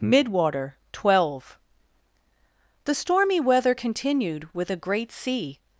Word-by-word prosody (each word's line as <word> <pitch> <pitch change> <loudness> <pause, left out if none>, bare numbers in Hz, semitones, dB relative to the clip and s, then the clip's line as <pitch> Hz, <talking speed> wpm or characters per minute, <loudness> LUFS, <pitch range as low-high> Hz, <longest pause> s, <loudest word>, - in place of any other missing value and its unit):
Midwater 170 - +2 0.2
twelve. 175 -10 +1 1.3
The 295 - +1
stormy 370 +4 +2
weather 255 -2 +4
continued 235 - -3
with 180 +1 -5
a 190 - -1
great 200 +6 -3
sea. 230 - -5
220 Hz, 105 wpm, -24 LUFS, 165-260 Hz, 1.3 s, weather